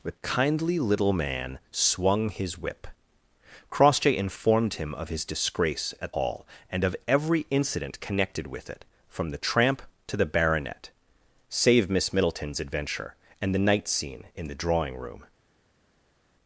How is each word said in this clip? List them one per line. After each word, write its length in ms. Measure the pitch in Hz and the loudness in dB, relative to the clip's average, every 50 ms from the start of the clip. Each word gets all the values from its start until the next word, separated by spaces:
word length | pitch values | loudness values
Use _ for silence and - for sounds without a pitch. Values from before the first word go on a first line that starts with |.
| - | -8
The 100 | - - _ - | -10 -10 _ -8
kindly 560 | - - 123 131 147 156 151 160 170 180 170 | -4 0 2 2 2 2 0 0 -2 0 0
little 340 | 135 101 104 101 101 98 98 | 2 2 2 4 4 2 2
man 460 | 87 76 69 65 64 64 64 67 - _ _ | 2 0 -2 -4 -6 -6 -8 -10 -12 _ _
swung 640 | - - - - - - 90 95 98 107 110 107 | -4 0 0 0 0 2 2 2 2 2 0 -4
his 260 | - - 98 87 82 | -4 -4 -6 -6 -6
whip. 300 | 82 85 73 - _ - - - _ _ _ _ _ _ _ _ _ _ - - - _ _ | -6 -8 -8 -8 _ -16 -18 -18 _ _ _ _ _ _ _ _ _ _ -20 -20 -20 _ _
Crossjay 480 | - - - 147 139 - - 147 123 | 4 6 8 8 8 6 2 2 2
informed 580 | - 101 95 - - - 113 110 113 117 107 - | 2 -2 -4 -6 0 4 4 4 6 4 0 -2
him 200 | - 80 76 71 | -4 -6 -6 -6
of 140 | 65 82 - | -8 -6 -6
his 160 | 85 78 - | -6 -6 -6
disgrace 680 | - 78 - - - - - 87 80 76 - - - - - | -6 -6 -4 -4 -4 0 0 0 0 0 -4 -8 -8 -8 -8
at 120 | - - - | -10 -6 -4
Hall, 340 | 71 67 60 - - - _ - - - _ | -2 -2 -2 -4 -8 -14 _ -20 -20 -12 _
and 120 | - 92 | -2 0
of 140 | 92 92 90 - _ | 0 0 -2 -4 _
every 380 | - 131 147 151 160 165 165 - _ | 0 0 2 2 2 0 0 0 _
incident 500 | 135 139 139 - - 85 73 67 - - | 0 0 0 0 -2 -4 -6 -6 -10 -12
connected 460 | - - 101 98 95 - _ - 69 | -6 -2 0 0 0 0 _ -8 -8
with 240 | 67 64 62 - - | -6 -10 -10 -10 -10
it, 160 | - - - _ _ _ _ _ | -12 -14 -14 _ _ _ _ _
from 200 | - - 90 80 | -6 -6 -4 -4
the 80 | 76 - | -4 -6
tramp 440 | - - - 117 117 131 139 - - - _ _ _ | -6 0 2 4 4 4 2 -2 -8 -20 _ _ _
to 100 | - - | -8 0
the 100 | 104 98 | 0 0
baronet, 600 | 78 - 85 82 80 80 78 71 58 - _ - - _ _ _ _ _ _ _ _ _ _ _ _ | 2 4 2 4 4 2 0 -2 -6 -10 _ -16 -20 _ _ _ _ _ _ _ _ _ _ _ _
save 400 | - - - 123 120 123 98 85 | -4 2 4 6 6 6 4 4
Miss 240 | 95 90 - - - | 2 0 0 2 0
Middleton's 460 | 95 95 85 - - 76 73 73 - | 2 2 2 0 -2 -8 -8 -6 -8
adventure 540 | 78 69 80 76 73 71 - - - - - _ _ _ - _ | -8 -4 -4 -6 -4 -6 -8 -8 -10 -12 -14 _ _ _ -10 _
and 120 | 104 98 95 | -2 0 2
the 100 | 98 98 | 2 4
night 220 | 104 101 104 - | 4 2 2 0
scene 400 | - - - 78 69 64 60 - - _ | -4 -4 -4 -4 -8 -10 -12 -16 -16 _
in 120 | - 85 | -10 -8
the 80 | 73 71 | -8 -8
drawing 420 | 71 82 85 82 82 78 67 64 | -4 0 0 0 0 0 -2 -6
room. 300 | 62 62 58 55 - - _ _ _ _ _ _ _ _ _ _ _ _ _ _ _ _ _ _ _ _ _ _ _ _ | -10 -10 -12 -12 -16 -20 _ _ _ _ _ _ _ _ _ _ _ _ _ _ _ _ _ _ _ _ _ _ _ _